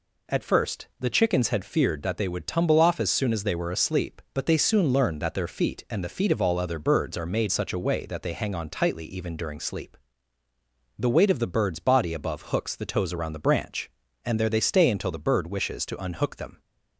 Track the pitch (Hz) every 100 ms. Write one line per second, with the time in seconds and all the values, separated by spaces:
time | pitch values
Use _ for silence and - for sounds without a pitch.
0 | _ _ - 135 - - 80 - - _
1 | 120 - 226 156 117 107 - 165 117 76
2 | 92 90 95 87 - 165 170 156 165 -
3 | 104 - 131 113 101 87 85 90 - 156
4 | 71 - _ - - 160 - 214 160 127
5 | 113 78 82 - 87 - - - - 107
6 | 87 - 196 117 92 90 87 82 78 131
7 | 69 - 85 107 107 - 98 92 110 107
8 | - 87 90 82 107 90 80 - 175 80
9 | 80 92 85 80 80 73 - 90 - -
10 | _ _ _ _ _ _ _ _ _ -
11 | 120 135 196 143 110 113 104 82 - 131
12 | 90 80 82 78 - 110 - - 104 101
13 | 92 85 80 78 139 131 - - - _
14 | _ _ 120 113 110 110 - 190 156 101
15 | 95 80 78 120 85 98 - - - -
16 | 92 82 147 - 65 - _ _ _